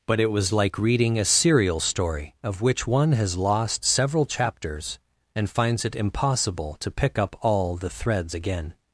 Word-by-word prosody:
But 115 -1 +1
it 110 0 +3
was 105 -3 0
like 100 -2 +1
reading 115 +1 +2
a 105 - 0
serial 100 - +5
story 80 -4 -2
of 100 -1 -6
which 125 +1 +1
one 140 +6 +3
has 100 -8 0
lost 105 +3 0
several 140 +4 +3
chapters 80 - -4 0.4
and 105 -2 -2
finds 115 +1 0
it 115 - -4
impossible 105 - -2
to - - -5
pick - - -2
up - - -1
all 95 -6 0
the 90 0 -6
threads 90 -6 -3
again. 85 -1 -6
105 Hz, 175 wpm, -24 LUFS, 90-115 Hz, 0.4 s, serial